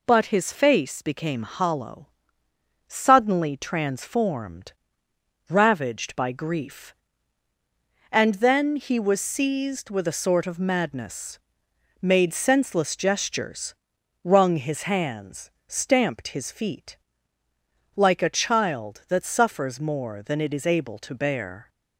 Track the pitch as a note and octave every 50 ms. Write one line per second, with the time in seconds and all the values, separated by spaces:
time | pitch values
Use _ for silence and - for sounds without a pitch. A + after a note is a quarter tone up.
0 | _ - A#3+ A3 G#3+ - - F#3+ E3+ - - - C#4 D4 C#4 F#3+ C3+ - - -
1 | _ D#3+ C#3+ - E3 D#3+ C3+ A#2 A2 - - - F#3+ E3+ D#3+ C#3 A2+ A2+ A2+ -
2 | C#3 _ _ _ _ _ _ _ _ _ _ _ _ _ _ _ _ _ - -
3 | - - C4 C4 A3 G#3+ F#3+ F3 E3 D3+ C#3 - - - - E3 D3+ C#3 C3 B2
4 | - - - A#3+ A3+ G3 D#3 A#2+ G#2+ F#2+ E2 F2 - - _ _ _ _ _ _
5 | _ _ _ _ _ _ _ _ _ _ D#3+ G3+ G#3+ A3+ G#3+ D#3 C#3 B2 A2+ G#2
6 | - - - - B2+ B2+ B2+ C3 D#3+ D#3 E3+ E3 B2+ - - - - - _ _
7 | _ _ _ _ _ _ _ _ _ _ _ _ _ _ _ _ _ _ _ _
8 | _ _ - A3 A3 A3 G3+ F#3+ A3+ B3 C4+ C#4+ D4 D4 D4+ C#4 - - B3+ A#3
9 | G3+ G3 G3 G3 - - - - C#4 C4+ C4+ C4+ C4+ C#4 C4+ - - - G3+ F#3+
10 | F3 E3 D3+ - - F#3+ F3+ F3 - F#3 E3+ E3+ F#3 F#3 F#3 F3+ E3+ D3+ C3+ B2+
11 | A2+ F#2+ - - - - - _ _ _ _ _ _ _ _ _ _ _ _ _
12 | - F3+ F#3 F#3 F3+ E3 - - - - C4 C#4 B3+ - - F3 D3+ - - -
13 | - F#3+ G3+ G3 - - - - - A2 - - - - - _ _ _ _ _
14 | _ _ _ _ _ F3 F#3+ G3 F#3+ F3+ E3+ D#3 A#2 D#3 D3+ - - F3 G3+ F#3
15 | E3+ C#3 A#2 G#2+ G2+ F#2+ F#2+ - - _ _ _ _ _ - - - - C4+ B3+
16 | A#3+ E3 A#2 - - - - D3 - - - - A3+ G3+ C#3+ - _ - - _
17 | _ _ _ _ _ _ _ _ _ _ _ _ _ _ _ _ _ _ _ G3+
18 | G3+ F#3 F3+ - F#3+ D#3+ - - - - A#3 A3+ G#3+ F3+ D3 A#2+ A2 G#2 G2+ -
19 | _ _ F3+ F#3 - - - - A#3 A3 - - C#3 C3 B2 B2+ D3+ D#3 D3+ C#3
20 | B2+ A2+ G#2 G#2 G#2+ - D3 D3+ D#3 D3 D3 C#3+ - E3+ E3+ E3 C#3 B2 G#2 -
21 | - - C#3 A2+ C#3+ C#3+ C#3 B2 G#2 F2+ F2+ G2+ - _ _ _ _ _ _